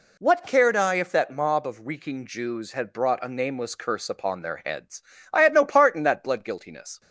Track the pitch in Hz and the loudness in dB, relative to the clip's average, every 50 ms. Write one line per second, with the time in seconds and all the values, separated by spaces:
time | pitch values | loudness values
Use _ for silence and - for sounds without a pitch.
0 | _ _ _ _ 190 277 349 349 - - - 262 247 240 220 208 196 185 185 180 | _ _ _ _ 2 2 2 2 0 2 4 4 4 6 4 2 2 2 2 0
1 | 175 - - 160 139 - 131 139 147 151 151 151 147 135 110 107 110 127 156 147 | -2 2 2 0 0 0 -2 -2 0 2 2 0 0 -4 -10 -8 -10 -10 -10 -8
2 | - 151 135 131 127 - - 117 120 120 120 113 113 104 - 135 120 101 _ 113 | -8 -8 -8 -8 -10 -10 -8 -6 -4 -4 -4 -6 -8 -8 -6 -6 -6 -6 _ -2
3 | 127 127 123 - - 123 127 127 127 139 135 127 120 113 - - - - 110 101 | 0 0 0 0 -4 -8 -4 -4 -4 -4 -2 -6 -6 -8 -8 -8 -4 -4 -4 -4
4 | - - 98 - - 98 92 90 85 85 78 73 - 73 76 67 _ _ - - | -4 -8 -8 -4 -2 -4 -4 -4 -6 -8 -8 -6 -6 -8 -8 -8 _ _ -20 -20
5 | _ _ - - - - - 330 311 311 277 311 285 285 - 285 294 254 - 160 | _ _ -20 -20 -14 -2 2 4 4 6 6 4 2 6 6 6 6 6 4 2
6 | 151 143 123 - - 131 127 110 - 113 101 87 - 90 78 71 - - - - | 0 0 0 0 -2 -4 -4 -2 -2 -8 -8 -8 -8 -16 -18 -18 -18 -18 -20 -20
7 | _ _ | _ _